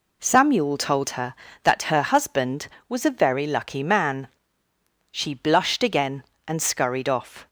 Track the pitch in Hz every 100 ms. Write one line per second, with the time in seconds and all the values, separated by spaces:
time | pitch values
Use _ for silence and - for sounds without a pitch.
0 | _ _ - 247 294 233 143 143 - 139
1 | 135 - 123 - - - - - - 156
2 | 139 285 - 139 127 139 - - _ 240
3 | 311 247 143 131 147 135 - 139 147 208
4 | 151 135 135 _ _ _ _ _ _ _
5 | _ - 160 135 151 170 - - 240 165
6 | 139 139 - _ - 160 - - 127 127
7 | 131 123 - - -